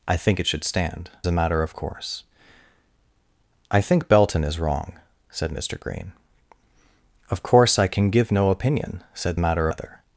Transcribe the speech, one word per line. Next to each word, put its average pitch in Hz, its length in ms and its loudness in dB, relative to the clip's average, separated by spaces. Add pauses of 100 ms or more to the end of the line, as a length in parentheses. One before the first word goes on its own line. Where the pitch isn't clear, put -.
"I 90 100 0
think 95 220 0
it 87 80 -4
should - 160 -4
stand, 87 460 -4 (160)
a 87 60 0
matter 82 300 0
of 80 120 -6
course. - 500 -12 (1500)
I 101 80 4
think 175 300 2
Belton 104 340 4
is 78 160 -2
wrong," 78 400 -4 (320)
said - 220 -6
Mister - 240 -8
Green. - 360 -10 (1160)
"Of 98 120 -4
course 123 360 4
I 98 80 4
can 101 240 0
give 113 220 2
no 98 180 4
opinion," 123 540 -2 (100)
said 90 240 -4
matter 82 300 0
other. - 300 -8 (180)